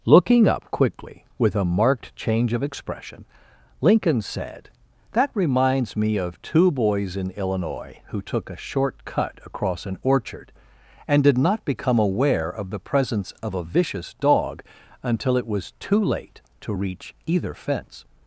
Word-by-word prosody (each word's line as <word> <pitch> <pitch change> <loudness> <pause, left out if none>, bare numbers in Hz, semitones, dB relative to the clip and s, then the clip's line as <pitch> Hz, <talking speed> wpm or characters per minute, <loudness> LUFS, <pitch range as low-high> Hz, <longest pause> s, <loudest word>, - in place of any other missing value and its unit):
Looking 235 +3 +8
up - - 0
quickly, - - -2
with 110 -2 +2
a 100 - +2
marked 110 +9 +1
change 115 +1 0
of 120 - -1
expression, 140 0 -8 0.6
Lincoln 175 - +4
said: - - -8 0.4
"That 255 +5 +3
reminds 130 - +2
me 110 0 0
of 90 -3 -4
two 175 +3 +4
boys 100 -7 0
in 95 0 -3
Illinois 95 -3 -5
who - - -6
took - - -4
a - - -8
short 135 -1 -3
cut - - -4
across 90 +1 -4
an 95 -1 -5
orchard, 135 -3 -1 0.5
and 145 0 +4
did 140 -3 +5
not 190 +11 +2
become 125 -4 +1
aware 100 - +2
of 100 -1 -7
the 105 - -6
presence 115 -4 -1
of 110 -3 -4
a 90 - -2
vicious 85 0 -2
dog - - +2 0.4
until 120 +2 0
it 125 - 0
was 105 -4 -4
too 205 +2 +2
late - - -3 0.2
to 105 - -5
reach 95 -2 -6
either 165 - -1
fence. - - -6
115 Hz, 160 wpm, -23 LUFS, 100-140 Hz, 0.6 s, Looking